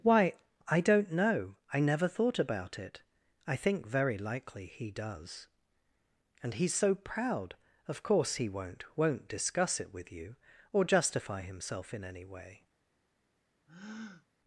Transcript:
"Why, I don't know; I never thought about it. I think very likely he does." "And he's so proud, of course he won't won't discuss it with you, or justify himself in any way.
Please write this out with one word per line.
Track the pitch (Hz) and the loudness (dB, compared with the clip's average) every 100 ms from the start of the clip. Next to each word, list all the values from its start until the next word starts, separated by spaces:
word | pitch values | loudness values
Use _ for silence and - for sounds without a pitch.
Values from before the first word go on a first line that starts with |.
"Why, | 226 226 180 - _ _ - | 8 8 6 0 _ _ 0
I | 160 | 2
don't | 175 208 208 | 6 6 4
know; | 160 214 165 92 - _ | 2 2 2 -2 -10 _
I | 143 | 2
never | 147 151 175 | 4 4 0
thought | - 240 240 | 2 2 2
about | 139 104 90 - | 0 -2 -6 -10
it. | 95 - _ _ _ _ | -12 -14 _ _ _ _
I | - | -4
think | 131 196 196 | -2 0 -2
very | 107 135 135 101 | -2 0 0 -2
likely | 104 127 - 107 | -4 -6 -8 -14
he | 90 - 110 | -14 -10 -8
does." | 98 110 87 87 - - _ _ _ _ _ _ _ _ _ | -6 -8 -8 -12 -16 -18 _ _ _ _ _ _ _ _ _
"And | 123 | -8
he's | 110 175 | -2 -2
so | - 202 | 2 2
proud, | 196 - - 247 156 92 - _ _ - | 2 -4 -4 -2 -4 -6 -14 _ _ -10
of | 147 | -8
course | - 196 135 | 2 2 2
he | - 113 | -2 -2
won't | 95 92 - - - | -2 -8 -10 -10 0
won't | 156 127 - | 0 0 -6
discuss | 98 - - 180 - | -4 -2 0 0 -2
it | 87 | -6
with | 92 87 | -10 -12
you, | 87 85 123 - - _ | -12 -12 -14 -20 -20 _
or | 208 | 0
justify | 180 185 - 127 - 98 | 4 4 4 -2 -4 -8
himself | 92 92 - 101 - | -8 -10 -8 -8 -8
in | 110 | -10
any | 92 92 | -10 -12
way. | 92 95 90 101 _ _ _ _ _ _ _ _ _ _ _ 170 208 220 214 175 _ _ | -14 -14 -16 -20 _ _ _ _ _ _ _ _ _ _ _ -18 -14 -12 -14 -16 _ _